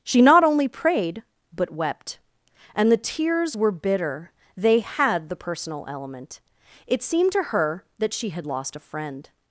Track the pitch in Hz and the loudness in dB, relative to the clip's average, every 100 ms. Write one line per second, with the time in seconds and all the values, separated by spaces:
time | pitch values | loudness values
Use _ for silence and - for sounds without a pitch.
0 | - 240 254 339 330 294 277 - 320 339 | 2 6 8 8 6 2 0 0 0 0
1 | 170 190 _ _ _ 165 180 156 156 - | -2 -6 _ _ _ -6 -6 -2 -6 -6
2 | - - _ _ _ _ - - 226 226 | -12 -18 _ _ _ _ -8 2 4 4
3 | 233 - 320 330 339 220 214 175 196 196 | 0 -4 -2 0 -2 0 -2 0 -2 -2
4 | 160 139 175 _ _ - 220 226 220 - | -2 -6 -12 _ _ -2 2 2 0 -2
5 | 269 175 160 175 - 165 - 151 - 139 | 0 0 -4 -8 -6 -8 -8 -10 -8 -10
6 | 139 131 127 - _ _ _ - - 247 | -10 -14 -16 -20 _ _ _ -20 -4 -4
7 | - 330 370 381 330 208 151 170 _ _ | 0 2 2 0 0 0 0 -2 _ _
8 | 214 - 220 165 147 131 135 151 _ 151 | -4 -4 -6 -6 -6 -6 -8 -14 _ -8
9 | 151 135 - _ _ | -8 -10 -16 _ _